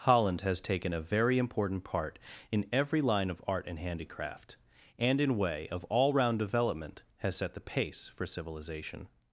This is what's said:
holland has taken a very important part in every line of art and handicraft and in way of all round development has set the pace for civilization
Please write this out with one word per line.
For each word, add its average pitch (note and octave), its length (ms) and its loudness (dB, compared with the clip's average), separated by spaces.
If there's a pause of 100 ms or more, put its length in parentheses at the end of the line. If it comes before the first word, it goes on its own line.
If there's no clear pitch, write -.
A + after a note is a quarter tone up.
holland G#2+ 400 6
has F#2+ 200 0
taken F2+ 320 -2
a E2 80 -2
very A2+ 360 2
important G2+ 460 0
part D#2+ 340 -4 (340)
in G#2 220 0
every C#3+ 280 2
line G#2 280 2
of F2 160 -6
art F#2+ 220 -2
and F2 100 -6
handicraft E2 800 -6 (400)
and C3 240 2
in C3+ 160 2
way E2 320 0
of F#2 160 -6
all C3+ 260 2
round B2 280 2
development G2+ 640 -2 (140)
has F#2+ 180 0
set F#2 200 -4
the - 60 -8
pace - 560 -6
for F2+ 100 -4
civilization D#2+ 840 -8 (240)